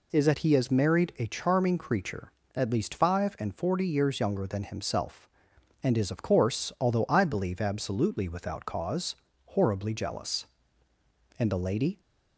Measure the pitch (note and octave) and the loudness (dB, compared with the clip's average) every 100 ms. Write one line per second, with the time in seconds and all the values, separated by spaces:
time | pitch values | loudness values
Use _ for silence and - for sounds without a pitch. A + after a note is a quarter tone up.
0 | _ D#3+ C#3+ C#3+ D#3+ C#3+ B2 C3 D3+ E3+ | _ 4 4 4 4 4 4 4 4 4
1 | F3 - A2+ - F3 F#3 F#3 F3+ - G#2+ | 2 -2 -6 -2 2 2 2 0 0 -2
2 | - - - _ _ - B2 A#2 - - | -2 -12 -14 _ _ -2 0 0 -2 2
3 | E3+ G3 G3+ - G2+ - F3 F#3 F#3 C#3+ | 2 4 0 -2 -6 -2 -2 0 0 2
4 | C#3+ C3+ G#2 G2 F#2+ G2+ G2+ G2 - G#2 | 0 0 -2 -2 -4 -6 -6 -8 -2 -2
5 | - - _ _ _ _ _ _ C3+ A2+ | -2 -12 _ _ _ _ _ _ 0 0
6 | G2 F#2+ - G3+ A#2 - - - B2 A#2 | 0 -6 2 4 4 0 -8 -2 0 0
7 | - E3 F#3 A2 F#2 F2+ G#2 G2+ - G2 | 2 2 2 0 -4 -2 -2 -2 -4 0
8 | F#3 D3+ F#2 E2+ - D2+ - F#2+ E2+ D3+ | 0 0 -4 -6 -8 -8 -8 -6 -4 -4
9 | - - _ _ - - D#3 G2 G#2 A2 | -6 -12 _ _ -6 0 0 0 -4 -4
10 | F2 A1 - - - _ _ _ _ _ | -6 -8 -8 -10 -10 _ _ _ _ _
11 | _ _ _ - A2+ F#2+ F#2 G#2 C#3+ G#3 | _ _ _ -4 -2 0 -2 0 -2 -4
12 | _ _ _ | _ _ _